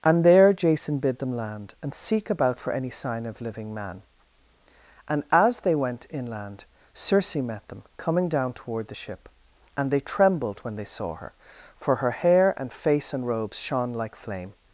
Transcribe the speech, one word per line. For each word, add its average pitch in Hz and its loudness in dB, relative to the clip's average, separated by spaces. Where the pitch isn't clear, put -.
And 165 4
there 190 10
Jason 160 2
bid 131 0
them 127 -4
land, 107 -8
and 143 -6
seek - 2
about 131 0
for - -4
any 131 -4
sign 117 -4
of 110 -10
living 110 -8
man. 101 -10
And 147 -2
as 214 4
they 170 2
went 127 -4
inland, 107 -10
Circe - 2
met 120 -6
them, 107 -16
coming 170 0
down 131 -2
toward 113 -6
the 107 -14
ship; - -12
and 139 -2
they 139 2
trembled 165 0
when 110 -8
they 104 -8
saw 87 -4
her; - -14
for - 0
her 127 2
hair, 180 4
and 131 -8
face, 147 0
and 127 -6
robes, 113 -4
shone 123 -2
like 113 -6
flame. 98 -10